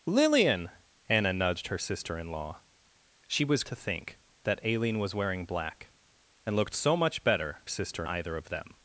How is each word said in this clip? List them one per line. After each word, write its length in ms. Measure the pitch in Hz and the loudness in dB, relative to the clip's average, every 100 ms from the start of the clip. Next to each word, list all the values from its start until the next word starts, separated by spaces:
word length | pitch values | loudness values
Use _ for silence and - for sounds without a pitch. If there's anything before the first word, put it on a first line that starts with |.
"Lillian!" 640 | - 220 311 294 175 95 85 - _ _ - | 2 4 6 6 4 2 -2 -12 _ _ 2
Anna 240 | 110 98 | 4 4
nudged 340 | 92 90 90 - | 2 2 0 -4
her 100 | 95 | -6
sister 400 | - - - 82 | -4 -6 -4 -8
in 140 | 82 | -6
law. 300 | 80 76 - _ _ _ _ _ _ _ | -8 -8 -12 _ _ _ _ _ _ _
She 180 | - | -2
was 180 | 147 143 | 2 2
to 100 | - | 0
think 440 | 123 - 87 - - _ _ | -6 -6 -6 -8 -18 _ _
that 220 | - 101 | -2 0
Aileen 340 | 110 113 113 110 | 0 0 0 0
was 160 | 101 | -2
wearing 300 | 101 98 92 | 0 -2 -2
black 460 | 85 87 82 - - _ _ _ _ _ | -4 -4 -4 -8 -20 _ _ _ _ _
and 100 | - 104 | -2 0
looked 180 | 104 | 0
so 220 | - 147 170 | 0 2 2
much 280 | 165 - | 0 2
better 380 | - 95 78 - - | 2 2 0 -8 -10
sister 400 | - 92 - | -6 -6 -4
either 340 | 80 87 85 82 | -4 -4 -4 -6
of 120 | - | -6
them. 260 | 82 - - | -8 -8 -18